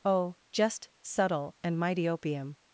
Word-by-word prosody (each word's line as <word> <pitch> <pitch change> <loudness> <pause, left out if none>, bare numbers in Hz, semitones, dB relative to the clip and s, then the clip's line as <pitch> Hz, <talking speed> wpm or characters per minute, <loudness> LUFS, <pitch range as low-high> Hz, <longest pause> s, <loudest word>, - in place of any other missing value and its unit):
Oh, 185 -2 +3 0.2
just, 220 +1 +2
subtle, 165 -8 +1
and 170 -1 0
mighty 175 0 +2
opium! 150 -4 -2
175 Hz, 130 wpm, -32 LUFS, 160-185 Hz, 0.2 s, Oh